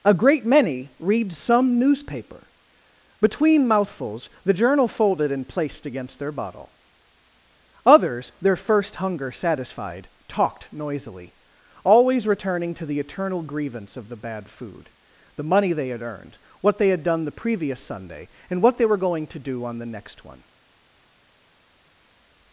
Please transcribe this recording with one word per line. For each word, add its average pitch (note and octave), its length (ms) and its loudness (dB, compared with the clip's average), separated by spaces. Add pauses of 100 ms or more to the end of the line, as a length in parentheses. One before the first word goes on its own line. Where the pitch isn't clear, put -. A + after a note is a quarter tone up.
A G3+ 120 6
great A#3+ 320 4
many F3 500 2
read G3+ 340 0
some A#3+ 460 2
newspaper, - 720 -2 (720)
between D4 460 4
mouthfuls, G3 640 -2 (120)
the F#3+ 100 2
journal B3 340 2
folded E3 440 0
and C3+ 160 -4
placed - 380 -6
against B2+ 320 -10
their C#3+ 140 -8
bottle. G#2+ 400 -10 (1120)
Others, F3+ 460 6 (100)
their F#3 140 4
first G3+ 400 0
hunger E3+ 360 -6
satisfied, A#2+ 760 -4 (180)
talked - 440 -2
noisily, C3+ 640 -10 (500)
always A#3+ 400 6
returning F#3 480 -2
to E3 140 -8
the D3 120 -4
eternal F#3 440 -6
grievance C#3 520 -8
of A2 140 -14
the A#2+ 60 -10
bad A2 340 -12
food, - 400 -16 (460)
the D3 80 -8
money F#3 280 2
they D3 180 -2
had A#2+ 120 -6
earned, - 380 -12 (220)
what G3+ 180 2
they G3+ 100 4
had F3 140 0
done E3 220 0
the D3 60 -6
previous D#3+ 480 -4
Sunday, F2+ 480 -12 (220)
and F3+ 140 0
what A#3+ 160 4
they A#3 80 4
were G#3+ 100 4
going F3 300 -2
to - 100 -14
do B2+ 280 -6
on A#2 120 -8
the A#2 80 -10
next A2 400 -14
one. C2 180 -20 (2000)